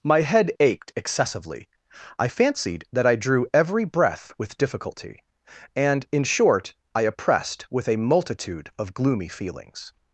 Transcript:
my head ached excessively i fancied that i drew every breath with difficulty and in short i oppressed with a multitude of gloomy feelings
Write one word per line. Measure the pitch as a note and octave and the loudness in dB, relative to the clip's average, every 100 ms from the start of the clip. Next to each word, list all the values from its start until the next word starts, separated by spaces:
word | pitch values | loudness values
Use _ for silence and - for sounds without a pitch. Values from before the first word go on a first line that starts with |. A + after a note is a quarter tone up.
my | D3 D#3 | 4 2
head | D#3 A3 F#3 - | 4 2 2 4
ached | C#3 F#2 - | 2 2 -8
excessively | - - - B2 - E2 C2 - _ _ - - - | -10 -6 -2 -2 -4 -10 -14 -16 _ _ -20 -14 -4
i | B2 | -4
fancied | - C4 C#4+ - E2+ - | 2 0 2 -6 -6 -4
that | B2 B2 | 2 2
i | A#2 | 2
drew | B2 C3 B2 | 2 0 4
every | D3 E3 G#3+ | 2 2 -2
breath | G#3 E3 C3+ D2+ - - | -2 2 0 0 -18 -10
with | G#2+ - | -10 -4
difficulty | C3+ A#2 - - - - _ _ _ - - - | -4 -4 -10 -12 -18 -18 _ _ _ -20 -8 -2
and | C#3+ C#3 - | 0 0 0
in | D3 | -2
short | C3 - G#3+ G2+ - _ _ A2+ | 0 4 4 4 0 _ _ -2
i | |
oppressed | A2 - - A#2 - - - | -2 0 0 0 -2 -12 -6
with | B2+ A#2+ | -4 -2
a | A2 | -2
multitude | A#2 E3+ F3 G#2+ - E2 - - | 2 2 0 -8 -8 -10 -12 -10
of | G2+ | -10
gloomy | F#2+ C3 A#2 F2+ | -2 0 0 -6
feelings | - F#2 C#2 G1+ - - _ _ | -8 -10 -10 -16 -18 -20 _ _